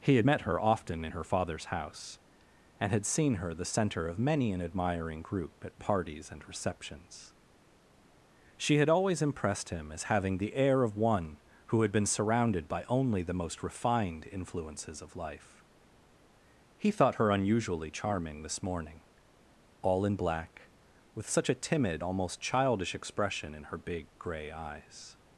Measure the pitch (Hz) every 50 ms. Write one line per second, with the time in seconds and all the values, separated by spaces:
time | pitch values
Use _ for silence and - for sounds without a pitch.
0 | - - 139 120 104 139 147 - - 104 87 85 - 110 113 - - - 85 80
1 | 80 80 78 82 80 - - 92 90 82 78 80 - - - 85 76 76 - -
2 | - - - - - - - - - - - - - - - - 110 101 120 107
3 | 104 - - - 156 143 117 85 85 85 80 85 87 - - 120 110 101 - -
4 | 80 82 85 95 120 143 160 147 127 110 95 90 87 85 82 95 87 90 87 85
5 | 80 80 78 78 78 - 104 98 78 71 - _ - - - - - - 104 95
6 | 82 80 76 76 - - - 78 - - - - - 101 - - - - - 78
7 | - - - - - - - - _ _ - _ _ _ _ _ _ _ - -
8 | _ - - - - _ - - - - - - - - 151 147 147 151 160 180
9 | 190 196 180 143 156 147 131 - - 101 101 - - - 90 82 76 76 78 82
10 | - - 113 104 95 95 95 87 101 107 - 135 135 139 135 135 127 110 101 104
11 | 110 117 110 92 85 78 78 - - - - - - - - 113 110 104 98 110
12 | 104 - - - 104 107 113 120 120 117 101 87 76 - 87 87 - - 120 131
13 | 135 127 107 92 87 87 90 92 85 80 - - - 82 - - - 120 120 117
14 | 104 90 80 78 76 - - 95 90 - - 87 80 78 76 71 - - 78 73
15 | 80 76 - 90 82 76 73 76 - - - - - _ _ _ _ _ _ -
16 | - _ - _ - _ - _ _ - - - _ _ _ _ - 208 202 -
17 | 147 123 113 - 117 104 101 98 95 98 110 117 110 107 90 80 80 76 - -
18 | - 107 101 92 82 80 76 76 78 80 - - - 95 90 87 80 78 80 80
19 | - - _ _ _ - _ - - - - - - - - _ - 95 92 92
20 | 101 101 101 87 90 87 82 80 80 - _ - - - - - - - _ -
21 | _ - - 113 - - - 165 156 - 127 - - - 165 156 123 92 80 76
22 | 85 90 92 98 92 85 - - - - - 127 135 135 120 98 90 - - -
23 | - - - - 104 98 - - - 78 76 76 76 - - - - 101 87 82
24 | 73 - _ - - 90 82 78 76 76 80 80 80 76 73 76 - - - -
25 | - - - - - - -